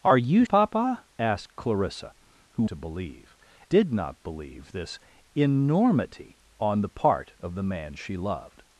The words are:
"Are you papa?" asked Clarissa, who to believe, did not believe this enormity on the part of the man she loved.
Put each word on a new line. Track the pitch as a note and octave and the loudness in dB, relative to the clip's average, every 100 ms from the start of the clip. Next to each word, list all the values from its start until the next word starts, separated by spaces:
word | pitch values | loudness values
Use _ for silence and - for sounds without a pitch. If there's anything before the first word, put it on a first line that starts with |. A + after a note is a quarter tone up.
"Are | G3 C3 | 6 4
you | B2 G3+ | 6 4
papa?" | A#3+ G3 G#3 A3 B3+ A#3+ _ - | 6 4 4 0 -2 -4 _ -4
asked | A2+ G2+ - - | -2 -2 -6 -8
Clarissa, | B2 G2+ F#2 - - _ _ _ _ | -2 0 -2 -6 -16 _ _ _ _
who | - A2 | -2 -2
to | |
believe, | E2 D#2+ E2 F2+ B1 - _ _ _ - | -2 -10 -8 -10 -12 -20 _ _ _ 2
did | F3+ F#3+ | 2 4
not | A2 D2 - | -2 -4 -8
believe | - D#2 C#2+ B1 - | -12 -12 -12 -16 -12
this | F#2+ E2+ - _ _ _ | -10 -10 -14 _ _ _
enormity | D3 C#3+ C#3 C#3 E3+ B3 D3 F2+ - - _ _ _ | 0 2 4 2 4 4 2 0 -10 -20 _ _ _
on | G#2+ G#2 | -2 0
the | G#2 | -2
part | - D3+ D#2+ - _ | 0 2 2 -4 _
of | F2 | -10
the | F2+ | -6
man | G2 F2+ D2+ | -6 -6 -8
she | C#2+ - F#2 | -12 -10 -6
loved. | F#2+ E2+ - - _ | -4 -6 -8 -20 _